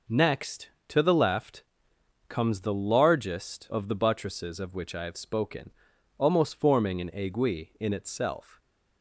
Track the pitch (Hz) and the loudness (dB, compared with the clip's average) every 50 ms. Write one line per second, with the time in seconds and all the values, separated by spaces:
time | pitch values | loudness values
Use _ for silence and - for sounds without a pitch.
0 | _ - 113 123 165 165 139 - - - - - - - _ _ _ _ - 147 | _ -2 2 4 4 4 2 -2 -6 -12 -12 -14 -16 -20 _ _ _ _ 0 2
1 | 151 175 180 160 120 95 92 107 - - - - _ _ _ _ _ _ _ _ | 4 4 4 4 4 2 2 -2 -6 -10 -20 -20 _ _ _ _ _ _ _ _
2 | _ _ _ _ _ _ - - 117 113 107 95 92 110 101 101 101 104 110 123 | _ _ _ _ _ _ -4 -2 0 0 0 -2 -2 -4 -2 -2 0 2 4 6
3 | 143 165 170 143 104 98 85 95 - - - - - _ - 110 101 98 113 95 | 6 6 4 2 0 -6 -6 -6 -8 -12 -16 -16 -12 _ -6 -6 -4 -4 -2 2
4 | 113 110 110 - - 95 - - 92 87 82 87 98 90 90 95 85 - - 87 | 2 2 0 0 -6 -10 -10 -8 -10 -10 -8 -8 -10 -8 -8 -8 -8 -8 -8 -8
5 | 85 87 85 - - _ - 110 107 - - 64 65 - _ _ _ _ _ _ | -8 -8 -10 -12 -10 _ -2 -2 -2 -4 -6 -14 -14 -16 _ _ _ _ _ _
6 | _ _ _ - 135 151 180 170 151 - - _ - 147 139 123 107 95 92 90 | _ _ _ 0 0 2 4 4 2 2 0 _ 4 4 6 6 4 2 0 -2
7 | 87 87 85 101 98 95 90 113 131 123 90 80 78 _ _ _ 107 104 101 95 | -4 -6 -6 -6 -6 -4 -2 -2 -2 -2 -2 -4 -8 _ _ _ -2 -2 -2 -2
8 | _ - - - 131 95 - - - - - _ _ _ _ _ _ _ _ _ | _ -12 -6 -4 -4 -4 -4 -8 -14 -20 -20 _ _ _ _ _ _ _ _ _